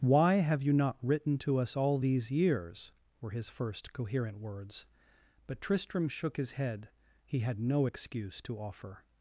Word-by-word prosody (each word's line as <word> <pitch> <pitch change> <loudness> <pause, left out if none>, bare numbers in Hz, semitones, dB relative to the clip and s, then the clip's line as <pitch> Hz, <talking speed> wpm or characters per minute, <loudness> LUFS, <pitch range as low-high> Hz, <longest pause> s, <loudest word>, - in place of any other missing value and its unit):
"Why 150 +8 +7
have 155 -6 +3
you 145 +1 +4
not 140 -2 +4
written 145 +2 +2
to 135 0 +1
us 125 +1 -1
all 140 +1 +3
these 130 -2 +1
years?" 140 - +1 0.3
were 110 -3 -8
his 115 -3 -5
first 110 -3 -6
coherent 115 -4 -3
words; 100 - -9 0.6
but 135 - -8
Tristram 190 -4 0
shook 155 +3 -4
his 135 -4 -1
head 115 -6 -4 0.4
he 135 - -2
had 115 -2 -2
no 135 +4 +3
excuse 115 -6 -5
to 120 -3 -7
offer. 100 -3 -11
130 Hz, 170 wpm, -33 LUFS, 110-145 Hz, 0.6 s, Why